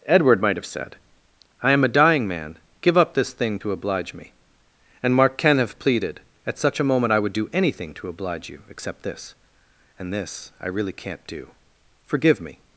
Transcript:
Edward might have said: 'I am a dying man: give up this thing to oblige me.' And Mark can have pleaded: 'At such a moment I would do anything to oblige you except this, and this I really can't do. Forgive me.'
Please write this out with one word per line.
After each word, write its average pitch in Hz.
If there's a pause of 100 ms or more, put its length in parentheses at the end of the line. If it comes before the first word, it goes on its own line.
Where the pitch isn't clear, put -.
Edward 135
might 101
have 85
said: - (640)
'I 127
am 139
a 131
dying 143
man: 82 (240)
give 170
up 175
this 131
thing 107
to 101
oblige 95
me.' - (680)
And 127
Mark 131
can 147
have 120
pleaded: 107 (260)
'At 117
such -
a 147
moment 127
I 107
would 104
do 107
anything 123
to -
oblige 87
you 76
except -
this, - (640)
and 92
this -
I -
really 95
can't -
do. 71 (540)
Forgive 147
me.' 80 (160)